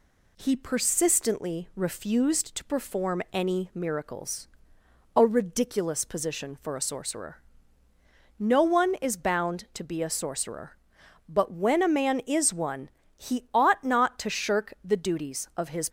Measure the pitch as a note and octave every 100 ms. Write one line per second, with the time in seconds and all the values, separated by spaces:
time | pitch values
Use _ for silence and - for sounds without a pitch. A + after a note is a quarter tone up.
0 | _ _ _ - C4+ C4 - B3 - -
1 | F4 - A#3 G#3 F3+ E3 F3+ - F3+ -
2 | G#3 A#3 C4 D#4+ - - - C#4 - G3
3 | F#3 F3+ - F#3+ F#3 F#3 F3+ F3 E3+ D3+
4 | - - - - - - - - _ _
5 | _ - A3+ A#3 F#3 - A#3+ G#3 E3+ D3+
6 | - E3+ D#3 D3 C#3 C#3 - C3+ - C#3
7 | - G#2+ E2 - _ - _ _ _ _
8 | _ _ _ _ G#3 B3+ E4 F4 F#4 F#4+
9 | C4+ F#3+ F#3 F3 F3 F3 - - E3 E3
10 | D#3+ - D3+ C3+ - E2 - - _ _
11 | - _ - E3 - E3+ G#3 D#4+ F#4 D4
12 | C4+ C4+ - D4+ D4+ E3+ D#3 C3+ C#3+ _
13 | _ _ - B3 - A3+ D4 G4+ C4 A#3+
14 | B3 - A3 - - G#3 G#3 - F3+ G3+
15 | F3+ E3 C#3+ C3 - - D#3+ E3 D#3